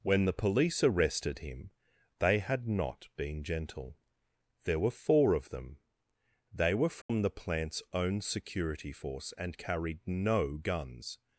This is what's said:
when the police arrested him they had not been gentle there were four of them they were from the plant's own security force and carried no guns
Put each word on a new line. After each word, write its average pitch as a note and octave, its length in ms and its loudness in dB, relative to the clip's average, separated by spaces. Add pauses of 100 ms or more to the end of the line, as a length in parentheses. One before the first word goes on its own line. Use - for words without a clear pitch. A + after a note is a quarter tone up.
when G2 220 6
the F#2 80 4
police A#2+ 500 2
arrested E2+ 560 2
him C2 320 -10 (460)
they F#2+ 220 4
had B2 280 -2
not F#2 400 -2 (100)
been D2+ 260 -4
gentle D#2 520 -6 (720)
there E2 140 0
were G#2+ 180 0
four D3 360 6
of C#2+ 160 -2
them C2 280 -10 (760)
they E2+ 200 4
were G#2+ 160 2
from - 340 -2
the G2 80 2
plant's D#2+ 500 -4 (120)
own F#2 280 0
security D#2+ 680 -4
force C2+ 480 -8
and F2+ 180 -6
carried E2 500 -4
no F#2 520 0
guns C#2 600 -6 (180)